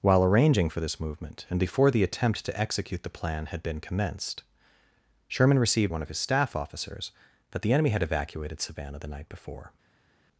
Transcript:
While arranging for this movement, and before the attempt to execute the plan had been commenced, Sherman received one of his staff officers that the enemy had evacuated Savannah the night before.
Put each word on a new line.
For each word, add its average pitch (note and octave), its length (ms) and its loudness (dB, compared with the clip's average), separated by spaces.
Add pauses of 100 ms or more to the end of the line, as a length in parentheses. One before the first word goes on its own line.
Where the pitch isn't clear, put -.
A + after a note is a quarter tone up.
While F#2+ 220 6
arranging G#2 460 4
for - 100 -4
this D#2+ 200 -4
movement, D#2 500 -8
and F2+ 100 0
before C3 320 4
the A#2 120 4
attempt A2 420 0
to - 140 -6
execute G2+ 440 -4
the - 60 -8
plan D#2 380 -4
had E2 140 -8
been D#2 180 -4
commenced, F2+ 640 -4 (840)
Sherman C3+ 320 4
received A2 340 2
one D#2+ 120 -2
of D2 60 -6
his - 120 -8
staff C3+ 360 0
officers - 560 -8 (400)
that F2+ 100 -6
the A2 120 2
enemy D3 160 4
had G2 140 2
evacuated D2+ 580 -4
Savannah C#2+ 380 -10
the C#2+ 80 -10
night D2 200 -10
before. - 440 -14 (680)